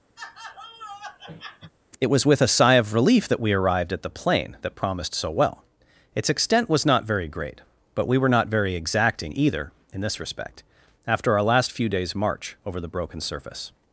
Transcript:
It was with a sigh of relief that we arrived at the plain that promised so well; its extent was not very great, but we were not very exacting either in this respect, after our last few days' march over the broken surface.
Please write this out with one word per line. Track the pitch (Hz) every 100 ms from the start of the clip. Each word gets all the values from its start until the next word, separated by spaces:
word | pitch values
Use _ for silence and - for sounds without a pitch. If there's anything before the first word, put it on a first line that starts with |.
| _ 906 - - 453 - 453 453 440 403 415 - - - - - - _ _ -
It | 120
was | 131 143
with | 139
a | 123
sigh | - 123 127
of | 104
relief | 110 147 247 -
that | 120
we | 110
arrived | 98 92 90 87
at | 92
the | -
plain | - 170 143 65 -
that | - -
promised | 98 90 78
so | - 85
well; | 85 143 - _ _ _ _ _ -
its | 175
extent | 147 - 226 233
was | 160 151
not | 123
very | 110 104 82
great, | 82 73 - _ _ _
but | - 113
we | 131
were | 131
not | 120 104
very | 110 98 90
exacting | 82 110 113 - 78 98
either | 147 76 73 _ _
in | 95
this | 104 -
respect, | 80 - - - _ _ _ _ -
after | 113 -
our | 104
last | 104 123 123
few | - 113
days' | 98 90 98
march | 104 - - - 101
over | 90
the | 85
broken | 92 80 80
surface. | - 76 - - - _ _